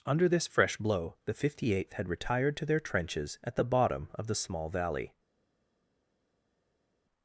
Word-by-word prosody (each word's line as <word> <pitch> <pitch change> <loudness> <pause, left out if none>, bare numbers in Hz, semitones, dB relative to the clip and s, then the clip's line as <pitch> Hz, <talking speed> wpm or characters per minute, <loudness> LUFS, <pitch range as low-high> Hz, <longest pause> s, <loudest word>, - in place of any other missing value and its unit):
Under 155 +7 +4
this 175 -2 +3
fresh - - +4
blow 105 -6 -1
the 105 - -2
fifty 145 +5 -2
eighth 95 -6 0
had 105 -3 -5
retired 125 - 0
to 155 - -4
their 155 +1 +3
trenches 85 - -3
at - - -6
the - - +3
bottom 120 - +2
of 110 - -7
the 110 - -1
small 80 -1 -3
valley. 90 -1 -3
110 Hz, 155 wpm, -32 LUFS, 90-145 Hz, -, Under